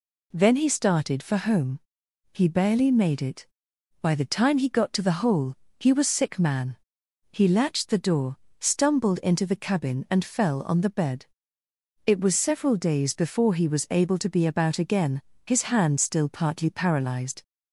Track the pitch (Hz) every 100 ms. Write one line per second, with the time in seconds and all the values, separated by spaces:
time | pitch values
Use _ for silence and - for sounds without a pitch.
0 | _ _ _ 170 202 254 302 - 208 165
1 | 151 135 - 202 208 208 131 135 _ _
2 | _ _ _ - 175 175 202 226 269 247
3 | 180 139 135 - - _ _ _ _ _
4 | 170 147 135 - 247 294 262 233 214 -
5 | 190 165 240 180 131 - - _ 254 269
6 | 285 - 269 - 165 135 131 123 _ _
7 | _ _ _ - 196 190 285 - - 202
8 | 190 156 131 139 - _ - - 285 294
9 | 226 180 185 175 185 196 - 190 135 127
10 | - 190 - - 190 135 - 175 196 -
11 | 151 127 - _ _ _ _ _ _ _
12 | - 196 190 175 - 302 294 208 175 147
13 | 139 - 170 - 233 170 165 147 - 180
14 | 180 185 190 175 165 156 160 156 170 202
15 | 151 135 - - - 247 - 233 160 143
16 | - 165 147 - 160 151 160 - 175 147
17 | 131 127 127 - _ _ _